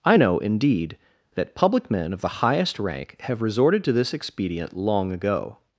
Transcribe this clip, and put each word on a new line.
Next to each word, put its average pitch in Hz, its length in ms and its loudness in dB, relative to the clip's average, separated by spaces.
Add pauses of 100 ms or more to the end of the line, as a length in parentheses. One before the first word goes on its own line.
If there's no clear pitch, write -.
I 170 140 6
know, 95 240 6
indeed, 104 580 0 (380)
that - 200 -4
public 202 340 0
men 87 220 -2
of 92 100 -8
the - 220 -6
highest 147 360 0
rank 78 420 -6
have 117 200 -4
resorted 131 420 2
to 139 80 0
this 120 220 0
expedient 87 640 -6
long 98 360 0
ago. 92 460 -4 (200)